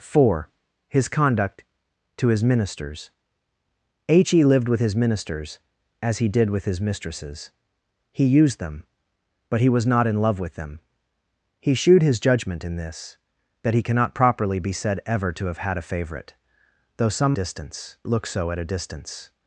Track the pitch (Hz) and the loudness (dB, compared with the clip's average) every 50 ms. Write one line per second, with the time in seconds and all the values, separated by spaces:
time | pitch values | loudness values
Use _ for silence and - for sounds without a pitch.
0 | - - - 156 135 113 87 78 76 _ _ _ _ _ _ _ _ _ - 139 | -20 2 4 4 4 4 4 0 -4 _ _ _ _ _ _ _ _ _ 0 0
1 | 127 - - 151 151 139 120 104 101 98 _ - _ _ _ _ _ _ _ _ | 0 0 0 0 2 2 2 0 0 -2 _ -12 _ _ _ _ _ _ _ _
2 | _ _ _ - 131 120 113 104 110 123 127 120 104 - - - 73 71 78 - | _ _ _ -2 0 2 2 2 2 2 2 2 0 -2 -6 -10 -12 -12 -12 -14
3 | - _ _ _ _ _ _ _ _ _ _ _ _ _ _ _ _ _ _ _ | -18 _ _ _ _ _ _ _ _ _ _ _ _ _ _ _ _ _ _ _
4 | _ - 151 180 185 - - 170 151 139 135 131 120 120 120 107 120 110 98 113 | _ 4 4 4 6 6 4 6 6 6 6 4 4 2 0 0 0 0 0 0
5 | 120 117 110 101 - - 82 78 76 - - _ _ _ _ _ _ _ _ _ | 0 0 0 -2 -4 -8 -8 -8 -8 -10 -14 _ _ _ _ _ _ _ _ _
6 | - 117 107 - 120 107 95 120 113 104 101 98 - 104 92 85 104 104 98 - | -4 -4 -2 0 -2 0 2 2 2 2 0 -2 -2 -4 -4 -2 -4 -4 -4 -6
7 | - 82 82 - - 73 73 - - - _ _ _ _ _ _ _ _ _ _ | -8 -12 -12 -10 -12 -12 -14 -14 -18 -20 _ _ _ _ _ _ _ _ _ _
8 | _ _ _ - 139 127 127 147 156 143 - - 92 78 76 76 - _ _ _ | _ _ _ 0 2 4 6 6 4 4 2 -4 -10 -10 -10 -12 -16 _ _ _
9 | _ _ _ _ _ _ _ _ _ _ 120 113 120 131 120 123 110 123 123 120 | _ _ _ _ _ _ _ _ _ _ 0 2 2 2 2 2 2 2 2 2
10 | 120 113 107 104 107 110 104 90 90 82 _ - 78 73 76 80 _ _ _ _ | 2 2 0 2 0 0 0 -2 -6 -8 _ -10 -12 -12 -12 -16 _ _ _ _
11 | _ _ _ _ _ _ _ _ _ _ _ _ - 147 135 - - 180 180 185 | _ _ _ _ _ _ _ _ _ _ _ _ -2 -2 -2 2 6 6 6 8
12 | 160 151 123 107 - 131 127 117 - 95 90 80 87 87 85 85 82 80 80 - | 6 4 2 2 2 2 2 2 0 -6 -8 -6 -6 -8 -6 -6 -8 -10 -12 -14
13 | - - - _ _ _ _ _ _ _ _ _ - 117 110 117 107 - 117 120 | -18 -20 -20 _ _ _ _ _ _ _ _ _ -2 0 0 0 0 0 0 0
14 | 120 - _ - 127 123 117 - 110 98 98 95 82 98 92 - - 107 98 92 | 0 -2 _ 2 2 2 4 2 -2 -2 -2 -2 -2 -4 -6 -4 -4 -4 -4 -4
15 | _ - 117 104 95 90 85 - 101 90 85 - - 98 92 90 82 - 95 87 | _ -4 -4 -2 -2 -4 -4 -4 -6 -6 -6 -6 -6 -6 -6 -6 -6 -6 -6 -6
16 | 87 80 82 67 - - _ _ _ _ _ _ _ _ _ _ _ _ _ - | -6 -6 -10 -14 -14 -18 _ _ _ _ _ _ _ _ _ _ _ _ _ -2
17 | 120 110 - - 143 139 139 104 92 - - - 76 67 - - - - - _ | 0 0 0 0 0 0 0 -2 -4 -6 -8 -12 -12 -12 -14 -16 -18 -18 -20 _
18 | _ 107 113 113 - - - 104 85 85 85 85 85 80 95 90 - - 85 73 | _ -4 -4 -2 -4 -4 -6 -4 -4 -4 -4 -6 -6 -6 -6 -8 -6 -10 -14 -14
19 | 73 - - - - _ _ _ _ | -14 -16 -18 -18 -20 _ _ _ _